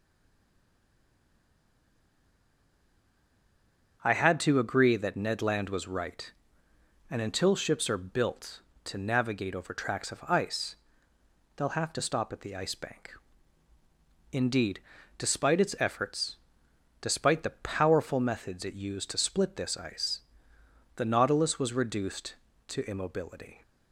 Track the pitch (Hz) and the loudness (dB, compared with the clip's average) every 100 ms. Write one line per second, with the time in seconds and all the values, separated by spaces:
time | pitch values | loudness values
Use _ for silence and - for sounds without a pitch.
0 | _ _ _ _ _ _ _ _ _ _ | _ _ _ _ _ _ _ _ _ _
1 | _ _ _ _ _ _ _ _ _ _ | _ _ _ _ _ _ _ _ _ _
2 | _ _ _ _ _ _ _ _ _ _ | _ _ _ _ _ _ _ _ _ _
3 | _ _ _ _ _ _ _ _ _ _ | _ _ _ _ _ _ _ _ _ _
4 | 117 113 151 160 160 139 113 131 127 110 | 0 4 4 4 4 4 4 6 6 6
5 | 98 95 107 110 107 104 95 95 87 92 | 0 -2 -2 0 0 0 -2 -4 -4 -6
6 | 85 - - _ _ _ _ _ _ _ | -6 -10 -18 _ _ _ _ _ _ _
7 | - 123 110 - 185 190 - 151 - 101 | -8 -4 -2 2 2 4 0 0 0 -2
8 | 92 123 110 - - - _ _ - 101 | -2 0 0 -2 -16 -18 _ _ -12 -6
9 | 98 120 113 101 95 92 - - - 98 | 0 2 0 -4 -6 -6 -8 -8 -4 -6
10 | - - - 170 104 - - - _ _ | -6 -12 0 0 0 -6 -8 -12 _ _
11 | _ _ _ _ _ - 143 160 160 - | _ _ _ _ _ -6 -4 -2 -4 -4
12 | - 123 107 101 101 95 95 - - - | -4 -2 -4 -8 -10 -8 -8 -8 -12 -14
13 | - - _ _ _ _ _ _ _ _ | -20 -20 _ _ _ _ _ _ _ _
14 | _ _ _ 135 127 131 110 92 - - | _ _ _ -2 2 4 2 -2 -14 -20
15 | - - - - 135 175 196 - 110 - | -20 -6 -4 0 2 4 2 2 -2 0
16 | 101 - - - _ _ _ _ _ _ | -6 -4 -8 -10 _ _ _ _ _ _
17 | 117 - 139 160 131 - - - 156 156 | -4 2 2 2 -2 -8 -8 4 6 6
18 | - 135 123 110 - 90 98 98 98 98 | 4 0 0 -2 -8 -8 -8 -6 -6 -6
19 | - - - - 190 - 87 - 82 - | -6 -4 -2 0 0 -2 -6 -6 -10 -6
20 | - - _ - _ - - _ _ - | -6 -6 _ -20 _ -20 -20 _ _ -4
21 | 113 113 131 147 156 - 127 123 120 104 | 2 4 6 4 2 0 -2 0 0 -2
22 | 98 - - - _ _ - - - 98 | -4 -6 -12 -18 _ _ -8 -8 -6 -6
23 | 92 95 85 - - - _ _ _ | -6 -6 -8 -14 -18 -20 _ _ _